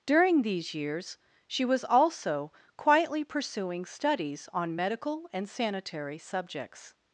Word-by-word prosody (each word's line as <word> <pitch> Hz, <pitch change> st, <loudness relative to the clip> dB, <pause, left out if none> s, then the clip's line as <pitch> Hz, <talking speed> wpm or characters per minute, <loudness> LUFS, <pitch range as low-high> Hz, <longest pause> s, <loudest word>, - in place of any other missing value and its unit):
During 325 Hz, +2 st, +7 dB
these 185 Hz, -9 st, -3 dB
years 155 Hz, +3 st, -5 dB, 0.3 s
she 260 Hz, -, 0 dB
was 260 Hz, 0 st, +2 dB
also 240 Hz, -, +3 dB, 0.2 s
quietly 305 Hz, 0 st, +5 dB
pursuing 195 Hz, -12 st, -4 dB
studies 175 Hz, -, -2 dB
on 170 Hz, -2 st, -2 dB
medical 295 Hz, -, -3 dB
and 195 Hz, +2 st, -4 dB
sanitary 190 Hz, -, -4 dB
subjects. 180 Hz, +2 st, -8 dB
200 Hz, 120 wpm, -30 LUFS, -, 0.3 s, During